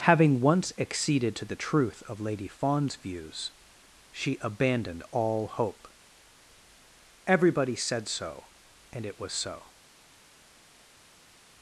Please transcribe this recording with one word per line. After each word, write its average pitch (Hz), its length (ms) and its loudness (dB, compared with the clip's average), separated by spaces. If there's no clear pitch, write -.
Having 156 400 8
once 165 380 4
acceded 123 560 0
to - 100 -8
the 101 100 -8
truth - 540 0
of 107 140 -10
Lady 104 260 -4
Fawn's 143 480 -2
views, 85 560 -10
she - 300 -4
abandoned 107 720 -2
all 110 360 0
hope. - 440 -4
Everybody 151 480 4
said 113 320 -4
so, 76 380 -10
and 113 120 -8
it 98 140 -12
was 95 140 -8
so. - 380 -8